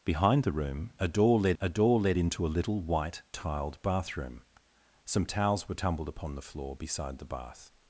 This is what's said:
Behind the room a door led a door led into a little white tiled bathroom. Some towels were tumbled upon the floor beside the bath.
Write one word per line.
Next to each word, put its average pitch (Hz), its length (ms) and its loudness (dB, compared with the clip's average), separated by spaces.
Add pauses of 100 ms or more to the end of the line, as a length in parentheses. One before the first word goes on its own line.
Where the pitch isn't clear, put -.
Behind 98 420 4
the 95 60 2
room 73 460 -4
a 95 100 -2
door 107 320 6
led 95 200 4
a 95 100 -2
door 110 320 4
led 95 200 2
into 85 260 0
a 80 100 -2
little 101 260 0
white 80 420 -2 (100)
tiled 73 480 -6
bathroom. 76 640 -4 (600)
Some 95 200 0
towels 101 420 0
were - 80 -6
tumbled 80 340 -2
upon 73 260 -8
the 69 80 -10
floor 69 340 -8
beside 69 400 -6
the 67 80 -12
bath. 62 480 -12 (160)